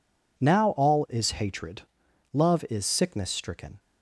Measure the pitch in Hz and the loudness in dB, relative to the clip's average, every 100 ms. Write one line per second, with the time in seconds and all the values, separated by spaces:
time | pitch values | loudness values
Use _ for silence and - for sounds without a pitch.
0 | _ _ _ _ 131 190 214 - 143 151 | _ _ _ _ 4 4 4 2 4 4
1 | - 117 107 - 104 - 82 101 - _ | 0 -2 -4 -2 -6 -6 -12 -14 -20 _
2 | _ _ _ 131 165 170 - 107 - - | _ _ _ 0 2 2 0 -4 -2 -2
3 | 180 104 - - - 87 82 95 _ _ | -2 -2 -6 -6 -8 -12 -14 -18 _ _